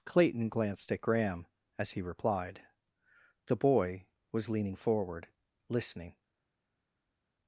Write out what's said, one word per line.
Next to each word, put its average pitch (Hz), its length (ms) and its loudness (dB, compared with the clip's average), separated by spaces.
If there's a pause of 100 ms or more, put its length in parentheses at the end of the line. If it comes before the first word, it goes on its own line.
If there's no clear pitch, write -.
Clayton 120 440 4
glanced 107 420 -2
at 98 100 -2
Graham 104 440 0 (320)
as 101 140 0
he 101 100 -4
replied. 92 640 -2 (840)
The 127 100 0
boy 95 520 2 (240)
was 113 180 -4
leaning 104 260 -2
forward, 92 520 -2 (400)
listening. 90 480 -4 (1300)